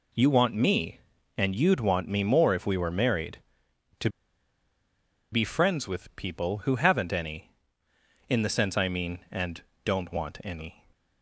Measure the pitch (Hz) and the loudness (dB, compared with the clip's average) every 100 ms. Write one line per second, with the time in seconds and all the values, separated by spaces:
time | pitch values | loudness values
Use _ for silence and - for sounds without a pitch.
0 | _ - 135 135 123 104 151 156 82 - | _ 2 4 6 4 2 2 2 -2 -10
1 | _ _ _ - 98 95 175 170 107 90 | _ _ _ -2 0 2 2 4 2 2
2 | - 101 101 139 147 92 107 95 87 87 | 0 -2 2 4 4 2 0 -2 0 0
3 | 123 90 82 - _ _ _ _ _ _ | 0 0 -6 -12 _ _ _ _ _ _
4 | 113 - _ _ _ _ _ _ _ _ | -4 -4 _ _ _ _ _ _ _ _
5 | _ _ _ 117 107 - 185 170 101 90 | _ _ _ -2 -2 0 0 0 -4 -8
6 | - - 95 85 87 104 139 123 165 143 | -8 -10 -8 -4 -4 -2 -2 2 2 2
7 | 87 90 80 78 - _ _ _ _ _ | -2 -4 -4 -10 -16 _ _ _ _ _
8 | _ _ _ 120 107 - 101 101 92 90 | _ _ _ 0 0 0 0 2 0 -2
9 | 87 90 - - 90 85 _ _ - 95 | -4 -8 -8 -6 -4 -6 _ _ -2 -2
10 | 87 85 76 - 101 82 80 - _ _ | -2 -6 -6 -8 -10 -10 -12 -14 _ _
11 | _ _ | _ _